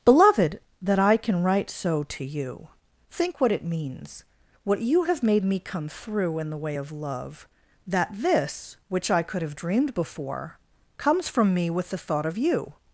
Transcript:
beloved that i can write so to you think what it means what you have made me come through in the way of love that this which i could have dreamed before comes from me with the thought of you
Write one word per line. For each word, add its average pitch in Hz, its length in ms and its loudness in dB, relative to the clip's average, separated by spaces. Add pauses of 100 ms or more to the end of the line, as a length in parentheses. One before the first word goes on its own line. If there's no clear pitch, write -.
beloved 254 560 6 (220)
that 196 160 2
i 196 180 6
can 190 280 0
write 190 260 2
so 156 360 -2
to - 200 -10
you 139 440 -8 (400)
think 349 300 -4
what 240 120 4
it - 120 -2
means 160 600 -8 (400)
what 202 180 0
you 294 220 2
have 262 180 0
made 214 220 4
me 190 160 0
come 165 280 -8
through 180 520 -4
in 156 100 -4
the 156 80 -6
way 147 200 -4
of 143 160 -6
love 139 560 -8 (380)
that 180 260 0
this 208 640 0 (100)
which 185 220 -2
i 175 120 4
could 170 200 -4
have 147 140 -6
dreamed 226 380 0
before 143 640 -6 (380)
comes 330 320 0
from 202 260 2
me 175 160 2
with 175 200 -4
the 180 80 -4
thought 151 280 -2
of 165 120 -4
you 247 360 -2 (200)